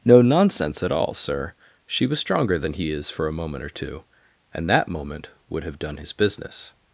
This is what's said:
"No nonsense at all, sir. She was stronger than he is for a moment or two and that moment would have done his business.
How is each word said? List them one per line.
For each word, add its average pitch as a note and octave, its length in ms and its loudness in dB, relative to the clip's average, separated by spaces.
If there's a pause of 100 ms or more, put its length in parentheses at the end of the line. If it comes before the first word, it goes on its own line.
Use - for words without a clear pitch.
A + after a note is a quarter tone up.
"No B2 180 10
nonsense B2+ 600 2
at F2+ 80 -2
all, - 220 -2
sir. C#2 400 -6 (320)
She - 200 0
was C#3+ 140 -2
stronger C3 380 0
than D2+ 160 -4
he D#2 180 -4
is D2+ 180 -6
for D#2+ 180 -4
a D#2 60 -4
moment D#2 300 -6
or D2 80 -10
two C#2 340 -10 (500)
and E2 160 -4
that C3 180 2
moment D2 420 -8 (200)
would D#2+ 140 -6
have D2 160 -10
done - 180 -8
his D#2 160 -10
business. - 580 -2 (220)